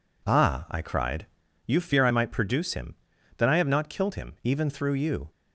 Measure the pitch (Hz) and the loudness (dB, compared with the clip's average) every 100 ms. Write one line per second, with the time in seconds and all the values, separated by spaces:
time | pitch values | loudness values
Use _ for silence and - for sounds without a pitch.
0 | _ _ - 131 120 67 - 82 - 78 | _ _ 0 2 2 0 -6 -8 -4 -2
1 | 62 76 - _ _ _ - 120 - 143 | -2 -4 -8 _ _ _ -2 -2 2 4
2 | 123 120 117 - 98 131 175 - 60 - | 4 2 0 -2 0 -2 -2 -8 -10 -16
3 | _ _ _ - 120 160 147 143 156 - | _ _ _ 0 2 4 2 0 -2 -2
4 | 196 - 60 - 117 139 151 - 143 139 | -2 -2 -10 -4 -2 0 -2 -2 -2 0
5 | 156 95 71 _ _ | -2 -4 -6 _ _